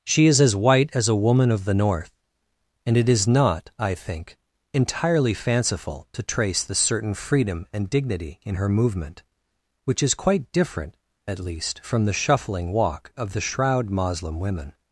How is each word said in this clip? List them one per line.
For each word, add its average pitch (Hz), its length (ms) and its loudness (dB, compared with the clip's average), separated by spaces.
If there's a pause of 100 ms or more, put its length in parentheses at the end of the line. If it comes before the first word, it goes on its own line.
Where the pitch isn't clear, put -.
She 156 240 4
is 143 140 6
as 123 140 6
white 131 380 4
as 113 140 0
a 113 80 4
woman 120 360 4
of 101 140 -2
the 101 80 0
North; 98 380 0 (760)
and 117 120 2
it 117 100 4
is 113 200 4
not, 120 500 2
I 98 180 -4
think, - 420 -12 (360)
entirely 139 600 0
fanciful 110 800 -4
to - 100 -8
trace 101 400 -2
the 98 120 -8
certain 107 380 -2
freedom 98 600 -2
and 101 180 -6
dignity 95 540 -4
in 101 120 -4
her 95 140 -2
movement, 101 540 0 (640)
which - 180 -2
is 139 120 0
quite 185 380 -2
different 87 420 -2 (320)
at 95 140 -6
least 85 440 -8
from 110 220 0
the 101 80 0
shuffling 92 580 -2
walk 95 440 -2
of 107 180 -8
the 107 80 -4
shroud 131 480 -2
Moslem 87 500 -2
women. 85 340 -6 (180)